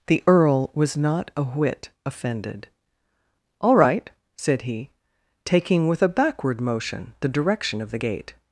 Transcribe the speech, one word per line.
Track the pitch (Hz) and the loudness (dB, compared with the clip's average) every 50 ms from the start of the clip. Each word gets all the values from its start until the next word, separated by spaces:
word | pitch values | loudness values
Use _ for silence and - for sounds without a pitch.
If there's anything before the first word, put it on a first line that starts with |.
| _ | _
The | - 165 - _ | 0 0 2 _
earl | - 180 175 160 151 135 135 131 - _ | 6 6 6 6 4 4 2 -2 -4 _
was | 151 151 143 - | -2 -2 0 0
not | 147 147 151 156 175 - - _ | -2 -2 0 -2 -4 -6 -6 _
a | - 143 | -6 -6
whit | 127 123 147 151 123 - _ - - _ _ _ | -4 -2 -2 -2 -2 -2 _ -14 -20 _ _ _
offended. | 139 - - - 123 117 110 101 107 107 101 - _ _ _ _ _ _ _ _ _ _ _ _ _ _ _ _ _ _ _ | -10 -10 -6 -6 -6 -6 -6 -8 -10 -12 -12 -18 _ _ _ _ _ _ _ _ _ _ _ _ _ _ _ _ _ _ _
"All | - 233 262 | 2 4 6
right," | 208 156 127 156 220 _ - _ _ _ _ _ | 6 6 4 2 -2 _ -12 _ _ _ _ _
said | - - - 139 120 - | -6 -2 -2 -2 -2 -2
he, | 123 117 110 131 _ _ _ _ _ _ _ _ _ _ _ _ | -8 -10 -10 -10 _ _ _ _ _ _ _ _ _ _ _ _
taking | - 180 180 - - 190 170 160 160 | 0 0 0 2 2 2 2 2 2
with | 170 - | 2 2
a | 196 180 | 0 0
backward | 175 - 277 320 - - - 135 123 110 | 2 0 0 0 -2 -2 -4 -4 -2 -2
motion | 123 123 117 113 - - - - - - - _ | -2 -4 -4 -4 -6 -8 -10 -10 -12 -14 -8 _
the | - 139 | -4 -2
direction | 127 147 147 185 214 214 - - - 107 | -2 0 0 0 -2 -2 -4 -6 -6 -6
of | 110 104 | -6 -6
the | 110 | -6
gate. | 113 123 117 101 - - - - _ _ _ | -4 -4 -4 -4 -6 -8 -14 -20 _ _ _